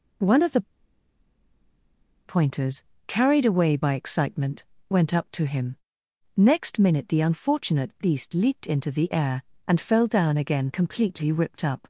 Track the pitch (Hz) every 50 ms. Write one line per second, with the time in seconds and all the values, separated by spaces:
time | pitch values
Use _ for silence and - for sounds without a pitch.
0 | _ _ _ _ 202 185 220 285 349 339 - 247 - _ _ _ _ _ _ _
1 | _ _ _ _ _ _ _ _ _ _ _ _ _ _ _ _ _ _ _ _
2 | _ _ _ _ _ - - 180 156 139 - - 135 131 135 - _ _ - _
3 | _ - - 208 254 269 294 294 254 226 180 180 170 160 147 139 - 143 139 135
4 | - - - - 147 - - - 139 135 143 - - _ - - _ _ 190 185
5 | 165 151 170 170 - _ - - 160 139 143 135 123 123 131 _ _ _ _ _
6 | _ _ _ _ _ _ _ - 196 233 311 339 - - - - 196 185 160 143
7 | - - 160 156 156 165 160 - - 277 294 294 - - 160 143 131 - _ _
8 | - 180 151 135 - - - 170 202 262 269 _ - - 156 139 - 151 135 151
9 | 160 180 - 165 147 135 131 131 _ - - - _ - 175 165 - - 226 226
10 | 233 220 - 202 170 156 147 147 143 - 151 139 131 135 - - 180 - - -
11 | 233 185 180 - 156 151 156 160 165 - _ - - 147 131 - -